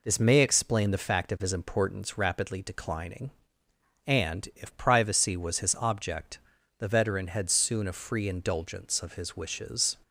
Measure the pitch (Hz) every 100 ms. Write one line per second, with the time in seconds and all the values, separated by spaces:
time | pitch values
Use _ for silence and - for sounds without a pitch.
0 | 107 - 113 143 131 - - 113 101 95
1 | - 95 - 98 95 90 - 104 98 98
2 | 104 - 95 87 98 95 - - - 80
3 | 85 - 139 _ _ _ _ _ _ _
4 | - 135 80 85 - - - - - 120
5 | 104 - - 90 85 - 95 - 117 104
6 | - 80 - - _ _ _ _ 104 113
7 | 110 98 90 110 90 - - 113 98 -
8 | - 113 101 92 92 82 87 95 - -
9 | 85 - 87 - 82 - - 120 - -
10 | _